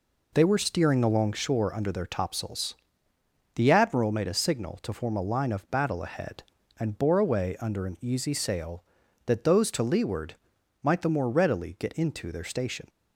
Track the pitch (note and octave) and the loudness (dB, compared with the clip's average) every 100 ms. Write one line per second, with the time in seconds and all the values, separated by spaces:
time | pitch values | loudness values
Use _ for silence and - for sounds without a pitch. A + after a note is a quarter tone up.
0 | _ _ _ - E3+ G#3 - - D#3+ C3 | _ _ _ 2 4 2 0 2 4 4
1 | A#2 A2 G#2+ G2+ - B2+ G2+ G#2 G2 F#2 | 4 4 2 -2 -2 0 0 -2 -4 -4
2 | F2+ - F#2 - - A#2+ - - _ _ | -6 -4 -4 -4 -10 -8 -8 -10 _ _
3 | _ _ _ _ _ - B2 F#3 A3+ C3 | _ _ _ _ _ 2 6 6 4 2
4 | A2 G#2+ F#2 - - C#3 F2 - - - | 0 0 -2 -2 -2 -2 -6 -8 -10 -6
5 | A#2 G#2 F#2 A#2+ C3+ G2+ _ C3 C#3 F2 | -4 -2 -2 -2 0 -4 _ -2 0 -2
6 | F2 - - - - _ _ _ A2 G2+ | -6 -8 -10 -12 -20 _ _ _ -6 0
7 | C#3+ F3+ G#3 G#2+ F#2 F2+ A2+ G2+ F#2 F2 | 2 4 2 2 0 -2 -4 -4 -4 -6
8 | A#2+ B2+ D3 C#3+ - F2+ E2 F2 _ _ | -4 -4 -2 -4 -2 -4 -4 -12 _ _
9 | _ _ - A#2 D3+ F#3+ G#3+ - A#2+ F#3+ | _ _ 0 2 6 4 4 0 0 0
10 | F#3 F2 D#2 - _ _ _ _ C#3 F3 | 0 -4 -8 -14 _ _ _ _ 0 2
11 | E3 D#3 B2 C3+ F3+ F#2 E2+ F2 - - | 2 0 2 2 2 0 -4 -6 -6 -2
12 | E3 - F2 E2+ - - B2+ - - _ | -2 -2 -8 -8 -6 -4 -4 -8 -14 _
13 | _ | _